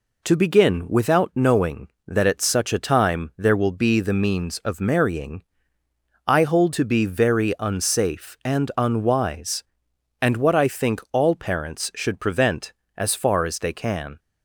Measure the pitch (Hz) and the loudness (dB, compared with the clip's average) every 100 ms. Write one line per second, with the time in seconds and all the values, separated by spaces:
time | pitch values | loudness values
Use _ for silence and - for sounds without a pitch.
0 | _ _ - 170 190 202 170 87 85 120 | _ _ -2 0 4 6 4 2 0 0
1 | 117 165 - 131 131 117 87 71 - _ | 2 0 0 0 2 4 2 -4 -16 _
2 | - 92 98 - - 123 113 104 - 131 | -4 2 2 2 0 0 0 -4 0 2
3 | 98 85 80 - 107 107 98 92 117 113 | 2 0 -6 -2 0 2 0 0 0 2
4 | 95 98 101 95 85 - - 92 98 165 | 0 0 0 -2 -4 -6 -8 -4 -2 0
5 | 135 80 69 85 _ _ _ _ _ _ | 0 -2 -8 -14 _ _ _ _ _ _
6 | _ _ - 139 156 170 175 - 120 117 | _ _ 0 2 2 2 2 0 0 0
7 | 104 92 117 113 110 - 107 95 - - | 0 0 2 2 0 -2 -4 -2 -2 0
8 | 95 78 - - 127 139 139 - 120 117 | -2 -4 -14 -8 -4 -2 -2 -2 0 0
9 | 107 131 101 76 - - _ _ _ _ | 2 0 -2 -6 -8 -10 _ _ _ _
10 | _ _ 123 117 143 165 139 - 123 110 | _ _ -2 2 2 2 0 0 -2 -2
11 | - 127 151 170 - 87 78 78 - - | -4 0 2 0 -2 -4 -4 -8 -10 -4
12 | - 98 104 90 127 80 - _ _ - | -6 -2 -2 2 0 0 -8 _ _ -8
13 | 101 - 131 95 82 - 85 - 117 92 | -6 0 2 2 0 -4 -6 -6 -6 -6
14 | 71 73 _ _ | -8 -16 _ _